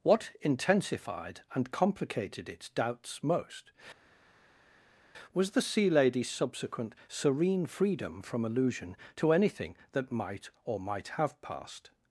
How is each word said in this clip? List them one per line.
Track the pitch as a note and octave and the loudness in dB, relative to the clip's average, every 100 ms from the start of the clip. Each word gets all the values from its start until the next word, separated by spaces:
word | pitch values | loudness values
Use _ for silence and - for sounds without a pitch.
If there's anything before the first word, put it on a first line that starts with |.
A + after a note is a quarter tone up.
What | D#3 A3+ - - | 6 4 2 -2
intensified | D#3 B2+ - G3 - - - F2 E2+ - - | 0 2 4 4 4 -6 -6 -8 -8 -14 -6
and | C3+ B2 | -4 -2
complicated | - F#3+ G3 C#3 - G2 - - | 2 2 2 -4 -4 -4 -6 -12
its | F2 - | -12 -6
doubts | - A#2 A#2+ - - | -2 -2 -4 -12 -6
most, | C#3 E3 - - - _ - - _ _ _ _ _ _ _ _ _ _ _ - - | -2 -2 -4 -16 -20 _ -20 -20 _ _ _ _ _ _ _ _ _ _ _ -20 -6
was | F3 F#3+ | 0 2
the | C4 | 0
Sea | - - G3 | 0 2 6
Lady's | D3+ C3 B2 A#2 | 6 6 4 -2
subsequent | - C#3 - - - A2 - - | -2 -4 -2 -8 -6 -6 -10 -14
serene | - D3 C3+ F3+ F#3+ E3 | 0 2 4 2 2 -2
freedom | - G3 E3 F#2+ E2 | 0 0 0 -4 -10
from | - B2 | -6 -4
allusion | A2+ A#2+ C3 - F2 - - - | -2 0 0 -2 -10 -14 -16 0
to | D#3 | 4
anything | E3 G3+ - E2 - - | 6 4 0 -10 -10 -4
that | C#3 C3 | -4 -2
might | A#2+ F#2 G2+ - _ | -4 -4 -8 -12 _
or | - G#2 | -6 -4
might | F#2+ G2+ - | -4 -6 -6
have | - D3 - | -2 -2 -2
passed. | - C2+ - - - _ _ | -10 -10 -10 -16 -20 _ _